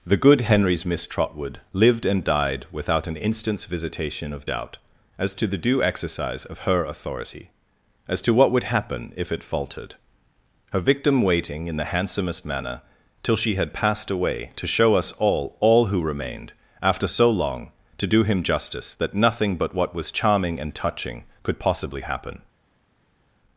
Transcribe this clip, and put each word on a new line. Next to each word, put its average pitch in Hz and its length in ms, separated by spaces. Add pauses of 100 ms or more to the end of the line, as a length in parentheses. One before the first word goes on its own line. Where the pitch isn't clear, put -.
The 95 140
good 139 240
Henry's 98 420
Miss 87 220
Trotwood 73 540 (140)
lived 113 340
and 95 160
died 69 480
without 80 340
an 82 100
instant's 104 500
visitation 80 680
of 73 140
doubt 60 320 (400)
as 95 160
to - 120
the 95 120
due 120 260
exercise 76 640
of - 140
her 90 260
authority, - 680 (560)
as 92 140
to 117 120
what 120 200
would 123 100
happen 69 540
if 87 120
it - 140
faltered; 69 520 (760)
her 98 100
victim 135 420
waiting 85 460
in 82 80
the 76 160
handsomest 90 540
manner 64 360 (420)
till 113 120
she 104 200
had 87 180
passed - 360
away 82 460
to - 100
show 113 300
us 87 240
all 90 400
all 113 280
who 95 140
remained, 67 520 (280)
after 95 240
so 120 240
long, 69 440 (240)
to 101 100
do 110 160
him 98 220
justice - 500
that - 220
nothing 107 420
but 80 160
what 87 220
was 82 160
charming 92 500
and 73 140
touching 60 500 (180)
could - 160
possibly 69 440
happen. - 400 (1160)